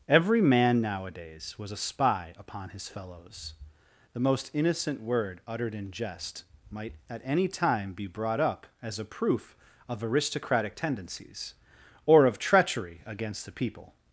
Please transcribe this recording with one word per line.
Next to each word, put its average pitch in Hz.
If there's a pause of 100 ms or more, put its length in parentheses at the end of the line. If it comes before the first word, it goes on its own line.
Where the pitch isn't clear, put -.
Every 180
man 123
nowadays 92
was 104
a 101
spy 92
upon 98
his 98
fellows: 90 (600)
the 120
most 135
innocent 151
word 110
uttered 113
in 98
jest 92 (260)
might 107 (140)
at 117
any 160
time 117
be 98
brought 110
up 127 (160)
as 104
a 107
proof - (340)
of 113
aristocratic 113
tendencies, - (520)
or 151
of 113
treachery 98
against 107
the 98
people. 95 (180)